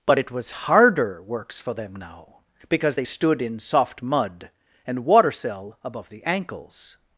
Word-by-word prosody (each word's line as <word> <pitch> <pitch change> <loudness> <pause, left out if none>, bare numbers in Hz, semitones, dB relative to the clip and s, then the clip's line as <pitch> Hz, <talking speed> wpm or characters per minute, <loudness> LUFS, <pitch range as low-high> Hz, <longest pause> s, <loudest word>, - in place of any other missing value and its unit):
But 140 -1 +5
it 135 - -2
was 125 -1 -2
harder 215 - +4
works 115 +2 -8
for 120 - -6
them 105 -4 -11
now 85 -4 -18 0.3
because 160 -4 0
they 125 - -2
stood 155 +4 +2
in 115 -2 -6
soft 110 +3 0
mud 120 -9 -3 0.4
and 125 -1 -6
water 220 +7 +6
cell 100 +2 -4
above 115 -5 -11
the 105 0 -19
ankles. 180 +2 -5
120 Hz, 165 wpm, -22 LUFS, 105-150 Hz, 0.4 s, water